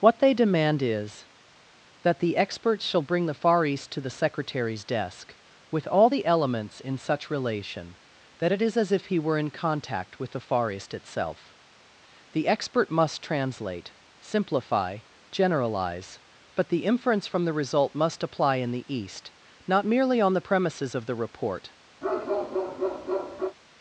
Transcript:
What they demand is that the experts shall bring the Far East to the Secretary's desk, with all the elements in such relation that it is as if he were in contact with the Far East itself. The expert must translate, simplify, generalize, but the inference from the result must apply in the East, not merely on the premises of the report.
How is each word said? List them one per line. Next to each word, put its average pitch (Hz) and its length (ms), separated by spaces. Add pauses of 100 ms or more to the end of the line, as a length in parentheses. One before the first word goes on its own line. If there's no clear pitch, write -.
What 220 160
they 269 160
demand 165 480
is 107 460 (720)
that 175 160
the 175 180
experts 202 480
shall 170 200
bring 175 240
the 147 80
Far 170 300
East 139 260
to 151 100
the 131 80
Secretary's 123 760
desk, - 540 (320)
with 160 160
all 214 240
the 262 160
elements 131 560
in 135 180
such - 320
relation 107 680 (400)
that 175 160
it 196 80
is 226 160
as 202 160
if 190 140
he 180 120
were 156 180
in 151 120
contact 143 680
with 127 140
the 135 80
Far 120 320
East 98 220
itself. - 600 (800)
The 156 160
expert 214 420
must 160 320
translate, 120 680 (300)
simplify, 113 760 (340)
generalize, 110 880 (340)
but 180 140
the 170 160
inference 226 420
from 175 160
the 165 100
result 143 400
must 156 300
apply 147 320
in 123 160
the 123 160
East, 117 460 (340)
not 196 180
merely 247 380
on 190 120
the 180 140
premises 175 480
of 120 120
the 123 100
report. 110 560 (2000)